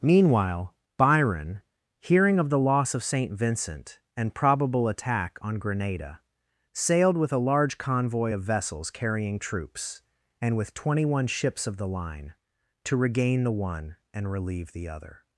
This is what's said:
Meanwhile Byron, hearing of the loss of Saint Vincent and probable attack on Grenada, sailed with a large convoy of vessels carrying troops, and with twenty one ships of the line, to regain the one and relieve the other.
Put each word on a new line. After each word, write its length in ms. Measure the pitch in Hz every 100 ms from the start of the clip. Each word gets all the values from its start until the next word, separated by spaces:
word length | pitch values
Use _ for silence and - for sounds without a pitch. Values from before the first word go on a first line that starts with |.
Meanwhile 720 | 127 185 180 117 92 87 90 _ _ -
Byron, 640 | 131 151 131 82 76 98 _ _ _ _
hearing 400 | - 180 196 196
of 100 | 143
the 100 | 139
loss 340 | 135 139 135
of 100 | 127
Saint 280 | - 135 127
Vincent 680 | 101 117 117 - 73 - - _
and 200 | - 110
probable 520 | - 143 139 139 127 117
attack 520 | 104 123 113 - -
on 180 | 107 107
Grenada, 640 | 101 101 101 90 73 78 _ _ _ _ _
sailed 440 | - - 170 185 170
with 140 | 156
a 140 | 131
large 320 | 123 143 143 -
convoy 560 | - 127 123 117 117
of 120 | 101
vessels 460 | 95 107 - 76 87
carrying 500 | - 117 110 104 101
troops, 640 | - 98 73 - - - _ _ _ _
and 160 | 120 113
with 180 | 104
twenty 300 | - 151 147
one 220 | 151 143 127
ships 400 | - 139 - -
of 100 | 101
the 120 | 95
line, 460 | 92 85 76 73 - _ _ _ _
to 140 | - 131
regain 480 | 127 117 123 127
the 80 | 123
one 440 | 107 95 80 78 - _
and 180 | 104 101
relieve 420 | 98 92 90 85
the 160 | 85 85
other. 360 | 78 - - _